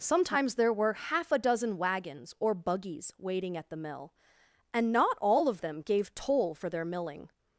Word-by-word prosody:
Sometimes 285 Hz, -6 st, +2 dB
there 230 Hz, -1 st, +4 dB
were 215 Hz, 0 st, +2 dB
half 330 Hz, +7 st, -2 dB
a 290 Hz, -, +6 dB
dozen 240 Hz, -5 st, +1 dB
wagons 180 Hz, -3 st, -3 dB
or 220 Hz, -1 st, +2 dB
buggies 180 Hz, 0 st, -5 dB
waiting 185 Hz, -1 st, -4 dB
at 160 Hz, -1 st, -9 dB
the 160 Hz, -, -10 dB
mill, 150 Hz, -1 st, -10 dB, 0.6 s
and 230 Hz, -1 st, +2 dB
not 235 Hz, +1 st, +5 dB
all 215 Hz, +10 st, +5 dB
of 230 Hz, -9 st, 0 dB
them 155 Hz, -2 st, -6 dB
gave 205 Hz, +3 st, 0 dB
toll 270 Hz, -, +1 dB
for 175 Hz, +3 st, -6 dB
their 165 Hz, -1 st, -4 dB
milling. 170 Hz, -4 st, -7 dB
190 Hz, 180 wpm, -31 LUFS, 170-235 Hz, 0.6 s, a